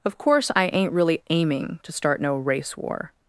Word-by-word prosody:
Of 205 -1 -3
course 295 -2 +3
I 185 - +5
ain't 185 0 0
really 170 -2 +2
aiming 160 -1 0
to - - -13
start 150 -3 0
no 140 -1 0
race 135 0 -3
war. - - -7
165 Hz, 200 wpm, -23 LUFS, 145-185 Hz, -, I